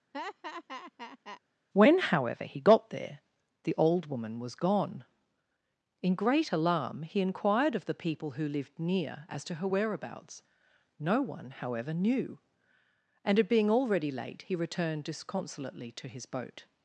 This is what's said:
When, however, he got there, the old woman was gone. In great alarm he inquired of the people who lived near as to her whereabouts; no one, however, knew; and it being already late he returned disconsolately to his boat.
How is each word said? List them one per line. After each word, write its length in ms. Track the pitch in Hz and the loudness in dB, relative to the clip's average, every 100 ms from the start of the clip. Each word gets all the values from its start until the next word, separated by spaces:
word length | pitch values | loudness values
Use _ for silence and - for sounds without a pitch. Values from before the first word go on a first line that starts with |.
| _ 277 330 - 311 339 - 262 359 - 240 269 208 202 _ _ _ | _ -10 -10 -10 -12 -12 -12 -14 -14 -16 -16 -16 -18 -18 _ _ _
When, 280 | 190 226 359 | 8 8 8
however, 440 | - 156 117 - | 4 0 0 -4
he 160 | - - | -10 2
got 300 | 139 220 - | 6 6 6
there, 300 | - - 143 _ _ _ _ | -10 -10 -12 _ _ _ _
the 100 | - - | -4 4
old 280 | 156 180 156 | 4 4 0
woman 320 | 127 110 117 | -6 -6 -6
was 160 | 123 | -8
gone. 500 | - 175 202 156 139 - _ _ _ _ _ _ _ _ _ | -2 0 2 0 -6 -16 _ _ _ _ _ _ _ _ _
In 120 | 180 | 0
great 380 | 180 208 294 311 | 2 2 2 2
alarm 500 | 170 165 170 123 131 | 0 2 2 -2 -6
he 180 | 156 202 | -4 -2
inquired 540 | 185 185 202 214 302 | -2 0 0 2 0
of 120 | 226 - | -2 -6
the 80 | |
people 380 | 151 170 147 156 | -4 -4 -4 -6
who 160 | 123 151 | -4 -4
lived 300 | 147 131 - | -4 -6 -6
near 460 | 165 190 135 123 - | -2 -2 -2 -8 -10
as 140 | 139 | -12
to 100 | - | -8
her 140 | 160 190 | -6 -2
whereabouts; 760 | 190 220 185 117 104 - - _ _ _ _ _ _ | 0 0 -4 -8 -12 -16 -20 _ _ _ _ _ _
no 220 | 151 240 | 0 0
one, 300 | 233 156 127 | 0 -8 -12
however, 420 | 135 123 117 127 | -8 -4 -4 -2
knew; 460 | 165 202 254 127 143 _ _ _ _ _ _ _ _ | 0 2 0 -2 -8 _ _ _ _ _ _ _ _
and 160 | - 202 | 2 4
it 80 | 202 | 6
being 220 | 226 208 | 4 4
already 400 | 226 262 190 147 | 4 4 0 0
late 300 | 131 123 - | -4 -8 -12
he 140 | - | -6
returned 500 | 180 165 - 165 156 | -4 -2 -2 -2 -2
disconsolately 880 | 147 151 - 196 151 - 131 139 120 | -6 -10 -6 -6 -6 -8 -10 -10 -12
to 160 | - 135 | -12 -12
his 160 | 123 | -12
boat. 400 | - 135 117 - - _ | -8 -8 -8 -14 -20 _